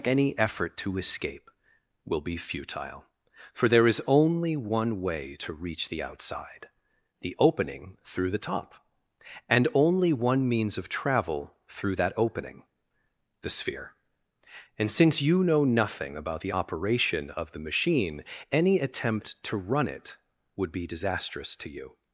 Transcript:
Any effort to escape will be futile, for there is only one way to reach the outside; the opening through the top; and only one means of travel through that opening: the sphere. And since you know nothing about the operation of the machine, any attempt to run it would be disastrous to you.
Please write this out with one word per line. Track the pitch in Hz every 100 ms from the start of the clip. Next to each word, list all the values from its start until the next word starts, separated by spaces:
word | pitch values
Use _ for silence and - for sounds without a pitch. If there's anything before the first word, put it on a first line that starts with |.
Any | 117 135 139 123
effort | 107 - 85 -
to | 98 92
escape | - - 73 71 - _ _ _ _ _
will | - 80
be | 78 85
futile, | - 73 69 76 69 69 _ _ _ _ -
for | - 113
there | 117 117
is | 107 -
only | 139 156 170 170
one | 156 104 110 113 101
way | 90 80 69 69
to | -
reach | 80 87 80 -
the | 80
outside; | 69 - - 71 71 - - _ _ _ _ _
the | 87 -
opening | 156 - 73 69 85 -
through | - - 92
the | 101
top; | - 92 - - _ _ _ _ - - -
and | 120 123
only | 139 156 185 175
one | 135 120 131 127
means | 117 107 -
of | -
travel | - 143 127 87 73 71 _ _
through | - 101 90
that | 90
opening: | - 113 - 69 - _ _ _ _ _ _ _ _
the | -
sphere. | - - 67 - _ _ _ _ _ _ - - -
And | 107
since | - 165 -
you | 139 185
know | 180 151
nothing | 139 117 107 - 69
about | 73 80 80
the | 92
operation | 90 87 82 98 120 - 82 71
of | 76 80
the | 76
machine, | 78 - 175 156 90 76 - - -
any | 143 180 190
attempt | 135 - 120 107 - -
to | - 107
run | 92 139 113
it | 69 - - _ _ _ -
would | 90
be | 90 85
disastrous | 76 98 92 - - 69 -
to | 80
you. | 69 65 _ _